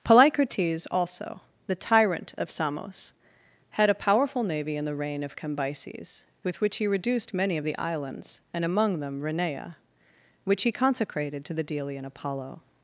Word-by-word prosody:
Polycrates 230 Hz, -, +6 dB
also, 180 Hz, 0 st, -2 dB, 0.3 s
the 190 Hz, -, 0 dB
tyrant 220 Hz, -2 st, +4 dB
of -, -, -3 dB
Samos, 155 Hz, +6 st, -3 dB, 0.6 s
had 210 Hz, -1 st, +4 dB
a 205 Hz, -, +5 dB
powerful 245 Hz, +6 st, +3 dB
navy 155 Hz, -5 st, -2 dB
in 150 Hz, 0 st, -3 dB
the 150 Hz, -1 st, -3 dB
reign 145 Hz, 0 st, -4 dB
of 140 Hz, -, -8 dB
Cambyses, 145 Hz, -2 st, -6 dB, 0.2 s
with 180 Hz, -, -3 dB
which 210 Hz, -1 st, +1 dB
he 210 Hz, -, 0 dB
reduced 220 Hz, +3 st, 0 dB
many 185 Hz, -1 st, +1 dB
of 150 Hz, -1 st, -3 dB
the 155 Hz, -1 st, -2 dB
islands, 155 Hz, -5 st, -5 dB
and 170 Hz, 0 st, -1 dB
among 190 Hz, 0 st, +2 dB
them 140 Hz, -1 st, -5 dB
Rhenea, 155 Hz, +1 st, -3 dB, 0.7 s
which 200 Hz, +1 st, +3 dB
he 235 Hz, -, +3 dB
consecrated 155 Hz, -, 0 dB
to 165 Hz, -, -6 dB
the 160 Hz, 0 st, -1 dB
Delian 140 Hz, -2 st, -5 dB
Apollo. 135 Hz, +2 st, -7 dB
165 Hz, 160 wpm, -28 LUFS, 145-205 Hz, 0.7 s, Polycrates